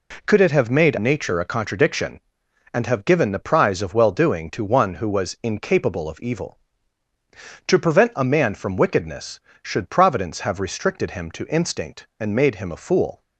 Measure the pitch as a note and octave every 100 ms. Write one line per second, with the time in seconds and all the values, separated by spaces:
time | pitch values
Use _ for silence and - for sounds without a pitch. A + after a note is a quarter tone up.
0 | _ - - G#3 F3+ D3 A2+ C3+ D#3+ A2
1 | A2 D3+ - F2 F2+ A#2 G#2+ G2+ D#3+ -
2 | C2+ A#1+ _ _ _ _ _ A#2+ A2+ A#2
3 | - F3 A#2 G2 - D#3 A#2+ F#2 G2 A2+
4 | A2 F2+ D#3+ F2+ D#2+ - G2+ B2+ G#2 F2
5 | A2 G2 F#2 - A#2 G#2 - F#3+ - E2+
6 | D#2 D#2 A#2+ G#2+ E2 _ _ _ _ _
7 | _ _ _ - - - - F3+ E3+ D#3
8 | A#3 - B2+ D3+ A#2+ F#2+ G#2+ F#2+ - G#2+
9 | D#2+ C#2+ - - _ _ - - F#2 -
10 | F#3 B2+ F2 - G#2+ F#2 F#2 - F#3+ -
11 | G2+ G2 E2+ - - D#3 F3 - D#2 -
12 | _ _ G#2+ G#2+ C#3+ G2 F#2+ D#2 - F3+
13 | D2 - _